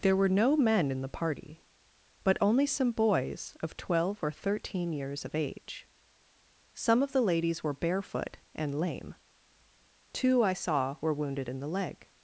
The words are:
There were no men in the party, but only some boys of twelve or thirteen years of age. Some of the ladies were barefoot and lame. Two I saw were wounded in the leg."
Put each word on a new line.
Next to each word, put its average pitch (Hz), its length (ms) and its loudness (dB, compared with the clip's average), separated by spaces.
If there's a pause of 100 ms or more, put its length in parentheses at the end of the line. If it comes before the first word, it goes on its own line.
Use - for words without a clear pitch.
There 190 140 4
were 190 140 4
no 220 280 4
men 220 320 4
in 135 120 -2
the 135 140 -6
party, - 480 -6 (600)
but 190 160 4
only 233 260 4
some 254 240 0
boys 175 720 0
of - 140 -6
twelve 175 460 0
or 151 100 -2
thirteen 180 640 -2
years 139 320 -6
of - 80 -6
age. - 520 -4 (880)
Some 233 280 2
of 277 100 -4
the 262 80 2
ladies 170 420 0
were 147 120 -2
barefoot - 640 -4 (180)
and 147 220 -2
lame. 160 380 -6 (1000)
Two 254 280 2
I 190 120 2
saw 143 480 0
were 160 100 2
wounded 139 380 -2
in 131 100 -6
the 143 80 -6
leg." 170 420 -6 (140)